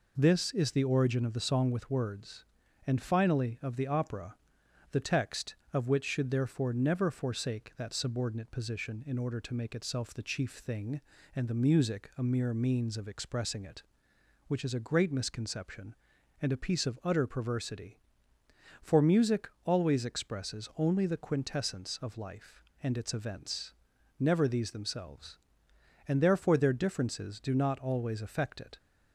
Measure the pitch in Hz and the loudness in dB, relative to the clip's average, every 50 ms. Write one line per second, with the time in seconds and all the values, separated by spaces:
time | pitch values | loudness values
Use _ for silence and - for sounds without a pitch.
0 | _ _ _ 131 135 160 185 175 - - - 214 151 123 - 139 135 131 131 131 | _ _ _ 4 6 6 6 6 2 -2 0 0 0 2 2 0 2 4 4 4
1 | 131 127 117 123 120 120 110 117 - - 135 131 131 127 120 117 - - 135 131 | 4 4 2 2 0 0 -2 -4 -2 0 2 2 2 2 0 -2 -4 -2 -2 -2
2 | 120 104 101 101 107 - - - - _ _ _ _ _ _ _ - - 135 127 | -2 -2 -6 -10 -14 -16 -18 -20 -20 _ _ _ _ _ _ _ 0 0 0 0
3 | - - 180 180 196 185 156 135 127 120 117 - - 135 120 123 135 131 143 156 | 2 2 2 4 4 4 4 2 0 -2 -4 -6 -8 -6 -4 -4 -2 0 0 -2
4 | 156 - - 98 87 92 - _ _ _ _ _ _ _ _ _ - _ - 135 | 0 -2 -6 -10 -10 -12 -16 _ _ _ _ _ _ _ _ _ -20 _ -2 -2
5 | - - 180 151 110 - - - - - - _ _ _ - 139 120 123 139 139 | 0 2 2 2 2 0 -6 -10 -10 -10 -14 _ _ _ -4 -2 2 2 0 0
6 | - - - - 139 127 135 135 135 127 - - 131 123 117 120 127 147 175 180 | 0 -2 -2 -2 -2 0 0 0 0 -2 -2 -4 -2 -2 0 2 2 2 2 2
7 | 202 170 - - - 127 117 - - 131 110 107 _ - - - 123 - - - | 0 -2 -2 -2 -4 -4 -4 -2 -4 -4 -6 -6 _ -14 -10 -10 -10 -6 -6 -4
8 | - 131 117 123 127 120 113 113 113 _ - 127 113 110 117 104 - - 110 107 | -4 -2 -2 -2 -2 -2 -2 -6 -8 _ -8 -6 -6 -4 -6 -6 -6 -8 -8 -8
9 | 139 151 131 123 123 123 117 117 - - 123 117 117 110 - 117 - - - 123 | -6 -4 -4 -2 -2 -4 -4 -6 -6 -4 -4 -4 -4 -6 -8 -8 -8 -4 -4 -4
10 | 117 - - - - - - - 135 117 - - - - 117 107 101 113 139 143 | -6 -6 -8 -10 -6 -6 -4 -4 -4 -4 -6 -10 -6 -6 -4 -4 -4 -4 -6 -6
11 | _ _ - - - - - 135 123 113 117 113 123 143 160 160 131 110 107 101 | _ _ -20 -20 -20 -8 -4 -4 -2 0 0 2 4 6 6 6 4 2 0 -6
12 | - - _ - 127 123 127 127 123 123 117 113 120 127 131 123 117 113 107 113 | -10 -14 _ -2 0 0 2 2 0 0 0 0 2 2 2 2 0 -2 -4 -6
13 | 98 107 98 - - - - 120 110 - - 107 98 87 78 - _ _ _ _ | -8 -10 -10 -12 -10 -4 -4 -4 -4 -4 -6 -8 -10 -12 -14 -18 _ _ _ _
14 | _ _ _ _ _ _ _ _ _ - 147 131 - 131 120 123 113 - 151 165 | _ _ _ _ _ _ _ _ _ -4 -4 -4 -2 -4 -4 -4 -4 2 4 4
15 | 190 180 143 131 123 - - 120 113 - - 107 95 - - - 98 101 - _ | 4 4 2 -2 -2 -4 -4 -6 -6 -6 -6 -8 -10 -12 -14 -14 -14 -16 -16 _
16 | _ _ _ _ _ _ _ _ 151 139 131 127 - - 185 - - 135 117 - | _ _ _ _ _ _ _ _ -2 -2 0 -2 0 -2 -2 0 0 -4 -4 -2
17 | - 175 180 160 131 120 - 135 113 120 120 117 - - 110 98 90 95 - _ | -2 0 2 2 2 0 -2 -4 -2 -2 -2 -4 -4 -6 -10 -10 -12 -16 -18 _
18 | _ _ _ _ _ _ _ _ _ _ _ _ - - - - - - 165 156 | _ _ _ _ _ _ _ _ _ _ _ _ -20 -20 -20 -20 0 4 6 8
19 | 143 160 180 220 233 214 220 202 - - _ _ _ - 175 185 175 160 143 123 | 8 8 8 8 6 6 2 0 0 -10 _ _ _ 2 2 4 6 4 4 2
20 | 117 120 - - - _ 117 98 92 - - 107 110 - - - 156 160 180 196 | 2 -2 -6 -6 -8 _ -8 -8 -8 -8 -8 -10 -12 -10 -2 0 2 2 4 2
21 | 196 175 165 - - - 156 139 131 - - 147 - - - 95 92 - - - | 2 0 -2 -4 -2 -2 -2 -2 -2 -2 -4 -4 -4 -4 -6 -8 -10 -10 -8 -6
22 | - 117 - 113 107 95 87 - - - - - _ _ _ _ - 135 123 120 | -8 -8 -8 -8 -10 -8 -10 -14 -18 -20 -20 -20 _ _ _ _ -2 -2 -2 -2
23 | 110 - - 110 107 117 98 - - - - - - - _ _ _ _ _ _ | -2 -4 -6 -4 -6 -6 -8 -8 -8 -8 -8 -8 -8 -12 _ _ _ _ _ _
24 | _ _ _ _ 131 151 175 165 151 127 120 120 113 - - 107 101 - - 117 | _ _ _ _ 2 4 4 4 4 2 2 0 -2 -2 -6 -8 -8 -6 -8 -8
25 | 92 76 71 - - - - _ _ _ _ _ _ _ _ _ _ _ _ _ | -10 -12 -16 -18 -18 -20 -20 _ _ _ _ _ _ _ _ _ _ _ _ _
26 | - - 143 139 151 180 196 185 - 190 165 139 143 135 127 123 180 190 - - | -4 -2 2 4 6 6 4 4 6 4 6 6 6 4 4 2 0 -2 0 0
27 | 127 113 - - 101 98 101 - - 131 131 131 139 139 135 - 131 131 131 123 | -2 -2 -2 -6 -8 -10 -10 -6 -2 0 2 2 2 2 0 -2 -2 -2 -2 -2
28 | 117 117 110 107 110 - - - 143 - - - - - - _ _ _ _ _ | -2 -2 -4 -6 -8 -6 -4 -4 -4 -4 -6 -16 -14 -16 -16 _ _ _ _ _
29 | _ _ | _ _